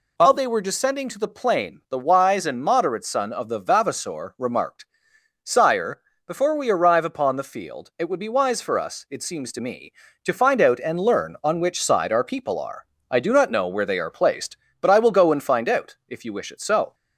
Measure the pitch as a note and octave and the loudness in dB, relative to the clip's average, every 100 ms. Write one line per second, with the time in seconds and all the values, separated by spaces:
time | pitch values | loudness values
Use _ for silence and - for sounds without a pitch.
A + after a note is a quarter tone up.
0 | _ _ F3 C4+ C4 A3+ F#3+ - C4 C#4 | _ _ 4 4 0 -2 -4 -4 -4 -4
1 | C4 G3+ G#3 - B3+ F3 F#2+ - _ C3 | -8 -8 -8 -4 -2 0 -2 -10 _ 0
2 | C3 F#3 F#3 G3 D#3+ B2 D#3 B3+ F3 A2 | 6 6 6 2 -2 -4 2 2 2 -2
3 | - B2 G#2 A#2 A2+ A2+ F#2 G3 G3+ - | -4 -4 -4 -6 -6 -6 2 2 2 -2
4 | G#2 D#2 F2+ _ B2 A#2+ E2+ _ - _ | -8 -10 -12 _ -2 -2 -4 _ -20 _
5 | _ _ _ _ - B3 F#3 G#2 F2 - | _ _ _ _ -2 4 4 2 -4 -12
6 | _ _ - F3+ C#4+ D4+ B3+ F#3 F3 E3+ | _ _ -16 -2 -2 0 -2 4 4 4
7 | D#3+ D3+ C#3+ C3 C3+ A#2+ D#2 A#1+ - - | 0 -2 0 0 -8 -12 -12 -14 -18 -10
8 | E3 F3+ G#3+ B3 C4+ A#3 - D3+ - - | -6 -6 -2 0 0 -2 -2 -2 -4 -10
9 | - B2+ - E3 B2 - A#2+ D2 D2 _ | -14 -12 -10 -10 -10 -8 -10 -10 -18 _
10 | _ _ - - B3+ C4 D3 B2 D#3+ E3+ | _ _ -6 0 2 4 4 4 -2 -2
11 | G#3 G3 D#2+ F2 D3+ E3+ F3+ - - G#2 | 0 0 -2 -4 -4 -2 -4 -4 0 0
12 | F2 A2+ - C4 - E2 A#1+ - _ _ | 2 -2 -2 -8 -6 -8 -8 -14 _ _
13 | _ B2+ D#3 C#4 A#3 A2 F2+ G2 G2 F#2 | _ -2 2 2 2 0 -2 -4 -2 -4
14 | E2 - F3 - - - _ _ F3 G#3 | -4 0 0 0 -12 -16 _ _ 4 4
15 | A3+ G3 E3+ C#3+ - B2 A#2+ B3 - - | 6 4 4 2 0 -2 0 -4 -6 -20
16 | _ B2 A2+ G2+ - - - G#3 - _ | _ -14 -10 -10 -12 -12 -2 -2 -2 _
17 | _ | _